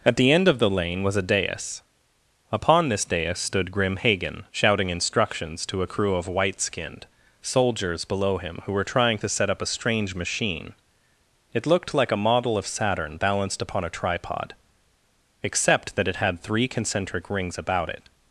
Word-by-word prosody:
At 120 - +5
the 130 +2 +6
end 175 +5 +6
of 170 -7 +7
the 105 - +4
lane 90 -1 -2
was 100 +1 0
a 100 - +2
dais. 90 - -1 0.7
Upon 160 0 +4
this 105 -3 +1
dais 85 +1 -1
stood 95 -2 -1
Grim 95 -1 0
Hagen, 105 -3 +1
shouting 100 -3 +3
instructions 85 -1 -1
to 95 -2 -3
a 90 - -2
crew 100 -3 0
of 90 +1 -3
white 95 +1 -1
skinned, - - -5 0.4
soldiers 110 -10 0
below 100 -1 -1
him 85 -2 -9
who 100 - -5
were 100 0 0
trying 120 -4 +3
to 110 +1 -5
set 95 - +1
up - - -2
a - - -1
strange 110 -5 -1
machine. 90 -1 -3 0.8
It - - -2
looked 175 0 +2
like 135 - +3
a 110 - +2
model 115 +2 +2
of 100 - -3
Saturn 85 -7 -2
balanced 100 +2 0
upon - - -4
a - - -4
tripod. - - -4 0.9
Except - - +2
that - - +1
it - - -1
had 85 -2 -1
three 110 +4 +1
concentric 100 -7 -4
rings 95 -4 -4
about - - -2
it. - - -9
100 Hz, 180 wpm, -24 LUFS, 90-110 Hz, 0.9 s, of